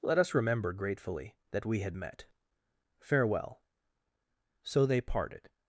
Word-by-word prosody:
Let 165 - +2
us 180 -1 +5
remember 115 - +2
gratefully 100 +1 -5 0.2
that - - -3
we 110 -2 0
had 95 -3 -5
met. 95 - -10 0.7
Farewell." - - +1 1.0
So 140 -1 +4
they 130 -2 +3
parted. - - -5
115 Hz, 125 wpm, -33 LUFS, 100-135 Hz, 1.0 s, us